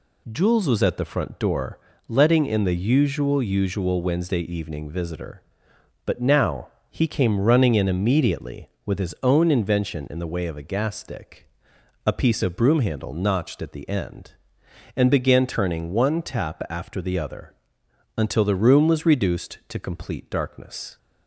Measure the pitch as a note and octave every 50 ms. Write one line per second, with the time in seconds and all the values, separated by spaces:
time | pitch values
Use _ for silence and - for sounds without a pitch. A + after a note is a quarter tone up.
0 | _ _ _ _ _ A#2 A2 C3 F3+ A3 A#3 A3+ G3 D3+ A#2+ G2+ G#2+ F#2 - -
1 | E2+ - - F#2 D#2+ - - _ A2+ G2 E2+ C#2+ C2 - - _ _ _ _ _
2 | _ - A2+ B2+ D3 D#3+ E3 D#3+ D3 - G#2+ G#2+ G2+ F#2 F2+ F2 F#2 G#2+ B2+ C#3
3 | D3 C#3+ C#3 D3 C#3+ C#3+ C#3+ C#3+ B2 G2 G2 G2 G2 F#2 F#2 G#2+ F#2 F#2 F#2 F2+
4 | E2+ F2+ F2 F2+ F2 E2+ F#2+ F2 E2+ - F2 E2+ D#2 D#2+ D#2 D2+ D2+ D2 D#2+ F#2
5 | F2 E2+ D#2+ - - G1+ G1+ - _ _ _ _ _ _ _ _ _ _ _ _
6 | _ - - - B2 C3 D3 D3 A#2 E2+ C#2 C2+ - - _ _ _ _ _ -
7 | D#3+ - - - C3 A2+ G#2 G2 G2 A2 A#2+ B2+ C3 B2 A#2 G#2 F#2+ F#2+ F#2 F2+
8 | G2 A#2 C3+ D#3 C#3 G#2+ E2 - - B1 A1+ G1+ - _ _ _ _ G#2 G2 F2+
9 | F#2+ E2+ - _ - B2+ C3+ D#3 E3+ E3+ D3+ B2 G#2 G2 G#2 G#2 G2+ - - D#2
10 | C#2+ - - E2+ E2+ E2 D#2+ F2+ F2 E2+ D2+ D2 D2 D2 F#2 G2+ G#2+ G#2+ - -
11 | - - - - - _ - - _ _ _ _ _ _ _ _ _ _ _ _
12 | _ A2 G2+ - - A#2+ A2 - - F#2 F2 - A2+ C3 E3 D#3 A#2+ G2 D2+ C2+
13 | C2+ B1 C2+ E2 F#2+ G#2 G2 F2+ D#2+ - - - D#2+ D2+ - D2 - - G2 G2
14 | C#2+ - - - - - _ _ _ _ _ _ _ _ - - - - _ -
15 | B2+ B2+ C#3+ C3+ B2+ C3 B2+ B2+ B2+ B2+ - - G2+ F2+ E2+ D#2+ E2 E2 F2+ A2
16 | B2+ C#3+ D#3 E3+ D#3 - - A#2 F2 D#2 D2+ _ - - E2+ F2 F2 - - F#2+
17 | F2 F#2 F#2 F2+ D#2 C2+ A#1 G1+ - - _ _ _ _ _ _ _ _ _ _
18 | _ _ _ - A2 A2 - A#2 G#2 G2+ G2 F#2 G#2+ A#2+ C3+ D3 D#3 D#3+ E3 D#3
19 | - E3 D#3 B2+ G#2+ F2+ F2 F2 - - - - _ _ - G#2 - F#2+ F2 -
20 | - - F2 C2 - _ - E2+ D2+ - - - - - - - - - - _
21 | _ _ _ _ _